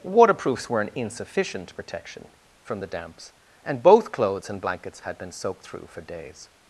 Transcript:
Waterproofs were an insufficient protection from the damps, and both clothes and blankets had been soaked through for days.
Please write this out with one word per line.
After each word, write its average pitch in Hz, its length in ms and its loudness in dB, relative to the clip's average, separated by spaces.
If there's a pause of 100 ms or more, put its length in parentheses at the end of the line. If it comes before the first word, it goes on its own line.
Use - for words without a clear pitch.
Waterproofs 190 640 4
were 113 120 0
an 104 140 -4
insufficient 110 800 -6
protection - 520 -14 (360)
from 104 180 -8
the 95 80 -8
damps, 85 440 -12 (340)
and 139 160 -6
both 196 300 8
clothes 98 380 -2
and 98 120 -8
blankets 92 400 -8
had 90 180 -12
been 92 140 -14
soaked - 320 -8
through - 240 -16
for - 140 -16
days. 80 480 -16 (200)